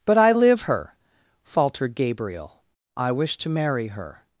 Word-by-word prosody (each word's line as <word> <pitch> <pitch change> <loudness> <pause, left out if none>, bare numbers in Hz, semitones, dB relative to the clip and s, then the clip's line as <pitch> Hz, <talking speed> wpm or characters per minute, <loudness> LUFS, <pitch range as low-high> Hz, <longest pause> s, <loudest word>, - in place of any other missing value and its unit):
'But 210 0 +4
I 220 0 +8
live 240 0 +5
her,' - - -3 0.5
faltered 135 -3 -1
Gabriel; 115 -9 -6 0.3
'I 125 0 -1
wish 150 +4 -2
to 160 - -6
marry 145 -7 -2
her.' 100 -3 -14
140 Hz, 150 wpm, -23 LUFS, -, 0.5 s, I